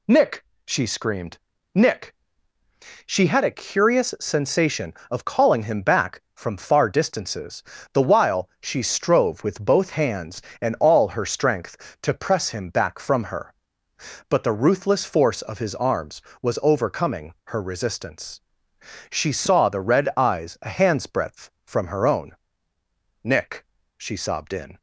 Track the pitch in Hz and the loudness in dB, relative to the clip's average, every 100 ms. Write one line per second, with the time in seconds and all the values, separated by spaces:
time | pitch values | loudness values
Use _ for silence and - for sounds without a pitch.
0 | - 285 - - _ _ - - 113 - | 6 4 4 -2 _ _ -6 -4 -2 -2
1 | 113 98 87 - _ _ _ 180 233 - | -4 -4 -6 -12 _ _ _ 2 4 2
2 | - _ _ _ _ _ _ _ - - | -12 _ _ _ _ _ _ _ -20 -20
3 | - - 175 240 185 - - 196 220 247 | -6 0 2 2 0 -4 -6 2 4 2
4 | 233 - - 151 139 - 160 - 87 - | -2 -8 -4 -2 -2 0 0 -2 -8 -12
5 | - 123 - - 269 127 107 107 98 175 | -8 -6 -4 2 4 4 0 -2 2 2
6 | 92 - _ _ 120 98 - 147 113 139 | 0 -8 _ _ -8 -8 2 4 4 0
7 | 156 - 95 87 73 - - - - 139 | -2 -6 -8 -10 -10 -16 -20 -20 -2 0
8 | 131 214 147 92 92 _ - 139 113 - | 4 4 4 0 -4 _ -6 -4 -4 -4
9 | - 170 98 78 107 - 104 156 185 - | 2 4 4 -2 -6 -4 2 2 2 -2
10 | 143 101 82 - - - 117 - 156 160 | -2 -2 -8 -14 -20 -6 -6 2 4 4
11 | 101 113 98 - 135 95 85 - - - | 2 -2 -6 0 0 0 -8 -20 -20 -6
12 | - - - 185 - 110 92 117 95 - | -4 -4 0 0 0 -6 -4 -2 -2 -4
13 | - 131 104 90 - _ _ _ _ _ | -2 -2 0 -8 -10 _ _ _ _ _
14 | - - _ 147 127 107 139 185 196 202 | -20 -20 _ 0 0 2 2 2 0 -2
15 | - 160 127 - - 107 110 98 127 98 | 0 2 2 0 -10 -8 -8 -2 -2 -2
16 | 76 - - - 123 113 147 147 113 - | -6 -16 -20 -6 -4 0 2 2 0 -2
17 | 165 90 78 - - 110 92 92 123 - | -4 -4 -10 -20 -8 -6 -6 -4 -4 -6
18 | 87 - - - _ _ _ _ - - | -12 -14 -18 -18 _ _ _ _ -20 -20
19 | - - 156 131 - 180 107 98 95 123 | -10 -4 -2 0 2 4 4 0 2 2
20 | 143 - 123 90 85 - 113 - 185 143 | 2 0 0 0 -8 -12 -12 0 2 2
21 | - 98 80 _ - _ _ 120 87 98 | -2 -4 -4 _ -20 _ _ -4 -4 -2
22 | 123 113 67 _ _ _ _ _ _ _ | 0 0 -6 _ _ _ _ _ _ _
23 | _ _ 110 127 - - _ _ _ _ | _ _ -2 -2 -2 -18 _ _ _ _
24 | - 104 - 80 76 92 69 - | -10 -8 -4 -6 -6 -8 -8 -18